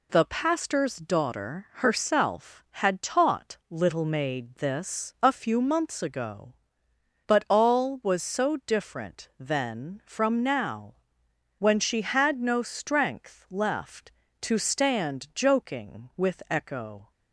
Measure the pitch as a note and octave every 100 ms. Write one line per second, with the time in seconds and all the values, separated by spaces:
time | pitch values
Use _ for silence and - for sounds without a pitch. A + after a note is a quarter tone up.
0 | _ E3+ D#3+ - D#4+ E4+ - C#4 C#4 -
1 | D#3 E3+ C#3 A2 G2+ E3 - - B3+ -
2 | - D4+ C#3+ F2 - - _ - G3 F#3+
3 | - - E4+ A2 - - _ D#3+ F3 D#3+
4 | D#3 D#3 C#3 B2+ B2 - C#3+ C3+ F#3 -
5 | - _ C4 - A#3 A#3 C4 D#4+ D#4+ -
6 | E3 C3 A2+ G#2 - _ _ _ _ _
7 | _ _ - G#3 - G#3 A3+ B3 C4 C4+
8 | G3 F3+ - - C4+ D#4 - A3 - C3+
9 | G#2+ - - _ C3+ D3 A#2+ A2+ C#3+ G3+
10 | _ - A3 A#3 B3+ C#4 F#3 G#2+ G#2 _
11 | _ _ _ _ _ _ G#3 G#3+ - A3+
12 | F#3+ C4 C#4+ C4+ B3 A#3+ A#3 - - D4
13 | G#3+ A2+ - - _ F#3 G#3 B2 - -
14 | - _ _ _ - - - - C#4 A#3+
15 | D3+ C3+ - - C4+ C4+ - B2+ G#2 G2
16 | B2 - F#3 F3 - D#3+ - C3+ A2 G#2
17 | G#2 _ _